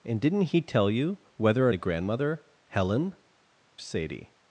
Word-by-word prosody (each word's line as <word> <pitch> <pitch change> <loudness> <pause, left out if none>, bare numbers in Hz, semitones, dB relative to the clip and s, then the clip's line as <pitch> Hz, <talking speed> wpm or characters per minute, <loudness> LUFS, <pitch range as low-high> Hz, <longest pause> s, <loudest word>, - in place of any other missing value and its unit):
"And 115 -1 -3
didn't 170 +2 +2
he 170 - +6
tell 105 -9 +2
you 145 - 0 0.2
whether 110 +3 +4
or 120 - +5
a - - 0
grandmother, 110 - -2 0.2
Helen?" 110 - 0 0.7
Sadie. 80 - -7
120 Hz, 145 wpm, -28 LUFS, 100-155 Hz, 0.7 s, he